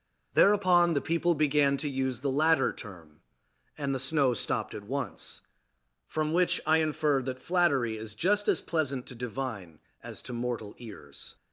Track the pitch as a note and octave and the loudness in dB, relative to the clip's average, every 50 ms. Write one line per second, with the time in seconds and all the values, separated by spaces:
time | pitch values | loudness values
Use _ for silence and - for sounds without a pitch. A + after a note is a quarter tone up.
0 | _ _ _ _ _ _ _ D3 F3 G3+ G#3 G3 - F#3 F3+ F3 E3+ F3 E3 D#3+ | _ _ _ _ _ _ _ 4 6 6 4 2 4 4 4 6 6 4 2 0
1 | - - E3+ D#3+ - F3 E3 C#3+ D#3 C#3 C#3+ D3 C#3+ C#3 C#3 C3+ - D3 C3 C3 | 0 0 -2 2 2 2 2 2 2 2 4 2 4 4 2 0 -2 -2 0 0
2 | C3 C3 B2 A#2 - C#3+ C3 C#3+ D#3 D#3+ D#3+ C#3 C3 A#2 - - - G#2+ F#2 F2 | 0 0 -2 0 -2 0 0 2 4 4 4 4 2 0 -2 -4 -8 -8 -10 -12
3 | D#2+ D#2 D2+ - _ _ _ _ _ _ _ _ _ _ _ - D3 C#3 C3+ B2+ | -14 -18 -20 -20 _ _ _ _ _ _ _ _ _ _ _ -4 -2 -2 0 0
4 | - - D#3+ D#3 C#3 B2+ A#2+ - - - C3+ A2+ G#2 - A#2 G#2 G2+ G2+ C3 C#3+ | -2 0 2 4 4 4 2 0 0 0 0 -2 -2 -4 -8 -10 -6 -4 -2 -2
5 | A#2+ F#2 - - - - - - _ _ _ _ _ _ _ _ _ _ _ _ | -2 -4 -8 -10 -12 -12 -12 -14 _ _ _ _ _ _ _ _ _ _ _ _
6 | _ _ - D#3 D#3 D3+ D#3+ F3 F3+ - - - - D#3 D#3+ D#3+ D#3+ D#3 C#3 - | _ _ -2 -2 0 2 2 2 2 2 0 -2 0 0 2 2 2 0 -2 0
7 | - D3+ C#3+ C3+ B2 C3 B2+ - - - F3+ F3+ F3 E3 C#3+ C3 A#2+ A2+ A2 G#2+ | 2 2 2 2 0 -2 -6 -6 -6 -2 0 2 2 2 2 0 0 -2 -4 -4
8 | A2 A2 - - - F#3 G#3 G3+ - - F3+ - - - - D#3+ D3+ B2+ C#3 B2+ | -6 -8 -6 -2 0 2 2 2 2 0 0 0 -2 -2 0 0 0 0 -2 -4
9 | B2 - B2+ A2+ B2 A2+ G2+ C3 C3+ B2+ A2 G2+ F2+ E2 D#2+ D2+ _ _ _ _ | -6 -8 -6 -6 -6 -4 -2 -4 -4 -4 -4 -6 -10 -14 -18 -20 _ _ _ _
10 | - A#2+ G#2+ - - - B2 A#2 B2 B2 B2 G#2+ A2 G#2 A2 - B2 A2+ G2 D#2+ | -10 -10 -10 -8 -6 -6 -4 -2 -2 -2 -2 -2 -6 -10 -10 -10 -10 -10 -10 -10
11 | D2 C#2+ C#2+ - - - - _ _ _ | -12 -14 -14 -14 -14 -14 -16 _ _ _